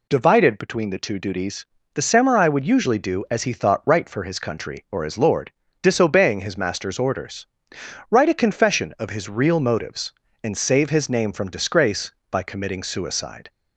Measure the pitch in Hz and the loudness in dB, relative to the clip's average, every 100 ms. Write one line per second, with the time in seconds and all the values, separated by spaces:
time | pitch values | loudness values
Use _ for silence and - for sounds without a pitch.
0 | _ 139 160 226 156 104 - 117 107 92 | _ 2 6 6 6 2 -8 -4 -4 -6
1 | - 101 98 92 95 - - _ _ - | -6 -4 -4 -4 -6 -8 -18 _ _ -4
2 | 117 226 262 233 165 143 139 262 131 107 | 2 4 4 4 4 2 2 2 2 -2
3 | 98 92 - 117 131 113 104 95 - 165 | -2 -4 -4 -4 -4 0 2 2 4 2
4 | - 110 92 92 - 80 80 69 _ 92 | 2 -8 -8 -8 -10 -10 -10 -12 _ -6
5 | 78 101 156 90 - _ _ _ 185 185 | -6 0 2 2 -6 _ _ _ 0 4
6 | 175 175 175 101 101 90 90 87 98 92 | 4 6 4 0 -6 -4 -4 -4 -8 -4
7 | 131 110 64 - - _ _ - - - | -4 -4 -10 -16 -18 _ _ -20 -18 -18
8 | - 226 311 320 220 - 214 - 87 - | 2 4 4 4 0 4 2 2 -6 -8
9 | 104 104 92 104 147 170 123 113 - - | -8 -8 -6 0 2 2 2 0 -2 -10
10 | - _ _ _ 113 98 - 135 147 156 | -12 _ _ _ -8 -4 2 2 4 0
11 | 139 123 107 95 98 90 - 170 127 95 | 0 -2 -2 -4 -8 -6 0 2 2 0
12 | - _ _ 95 92 98 98 95 95 101 | -10 _ _ -6 -6 -8 -6 -6 -8 -6
13 | 82 - 65 - - _ _ | -6 -6 -8 -14 -20 _ _